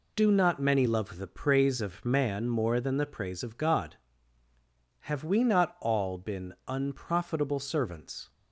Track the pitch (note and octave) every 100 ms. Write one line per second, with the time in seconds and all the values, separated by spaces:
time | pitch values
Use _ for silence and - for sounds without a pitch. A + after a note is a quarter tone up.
0 | _ - G#3+ G3+ F3+ C#3+ C#3 C#3 B2 A2+
1 | G2+ F2+ F#2+ - D3 C#3 C#3 B2 G2+ -
2 | A#2+ C#3 B2 G2+ A#2 A#2 A2+ A#2+ C3 C3+
3 | C#3+ - F#2+ F2+ A#2+ A2+ D#3 C#3+ D2+ -
4 | _ _ _ _ _ _ _ _ _ _
5 | - C#3+ D#3 G#3 B3 F#3+ F3 - A#2 A2
6 | F#2+ F#2 F#2+ F#2+ F#2 - - C3 C#3 C3+
7 | - E3+ E3+ D3+ C#3+ C#3+ - D#3 G#2+ E2
8 | - - - _ _